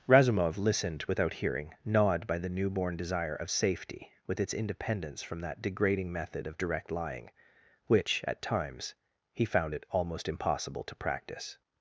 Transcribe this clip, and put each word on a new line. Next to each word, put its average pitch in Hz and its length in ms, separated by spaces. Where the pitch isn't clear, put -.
Razumov 110 500
listened 98 500
without 90 260
hearing, 76 400
gnawed 104 400
by 85 120
the 87 120
newborn 92 480
desire 85 380
of - 160
safety - 640
with 95 120
its 101 140
independence 98 680
from 85 200
that 85 200
degrading 98 500
method 80 360
of 80 100
direct 82 340
lying 76 380
which - 380
at - 140
times 73 520
he 120 120
found 80 300
it 73 180
almost 85 360
impossible 85 560
to - 120
practice. - 640